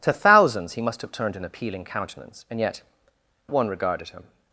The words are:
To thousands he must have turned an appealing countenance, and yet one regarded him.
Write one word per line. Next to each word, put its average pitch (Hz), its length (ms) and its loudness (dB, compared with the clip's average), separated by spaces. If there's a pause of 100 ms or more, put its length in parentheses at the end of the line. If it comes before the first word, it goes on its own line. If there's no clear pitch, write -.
To 156 100 2
thousands 139 600 6
he 117 80 -8
must 117 200 -4
have - 100 -12
turned 107 240 -4
an 92 100 -8
appealing 95 400 -10
countenance, - 640 -10
and 117 100 -8
yet 107 220 -2 (680)
one 127 180 0
regarded 90 400 -4
him. 90 160 -20 (280)